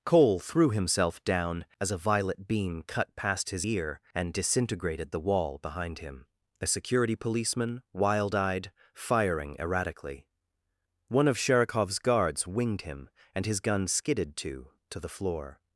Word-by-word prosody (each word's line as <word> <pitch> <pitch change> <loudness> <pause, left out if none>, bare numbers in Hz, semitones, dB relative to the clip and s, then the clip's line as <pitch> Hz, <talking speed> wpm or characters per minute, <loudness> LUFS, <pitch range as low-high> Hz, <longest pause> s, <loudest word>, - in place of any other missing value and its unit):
Cole 155 - +7
threw 160 - +4
himself 90 -4 +1
down 85 -3 -1
as 100 +1 0
a 100 - -1
violet 95 0 0
beam 95 -7 -2
cut - - -3
past - - -1
his 95 +1 -2
ear 100 -8 -2
and 85 -1 -2
disintegrated 95 -6 0
the - - -5
wall 85 -7 0
behind 85 0 -7
him. 65 -2 -14 0.3
A - - -4
Security 120 -3 +2
policeman, 115 +2 -1
wild 100 0 +2
eyed, 95 0 0 0.2
firing 75 -2 0
erratically. 85 -6 -4 0.8
One 140 +5 +5
of 130 - +3
Sherikov's 110 -6 +3
guards 120 -6 +2
winged 110 +1 -2
him 70 -5 -12 0.3
and 95 +2 -2
his 105 -3 0
gun 100 -4 0
skidded 75 -4 0
to 65 -1 -8 0.2
to - - -9
the - - -8
floor. 80 -8 -6
95 Hz, 150 wpm, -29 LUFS, 85-110 Hz, 0.8 s, Cole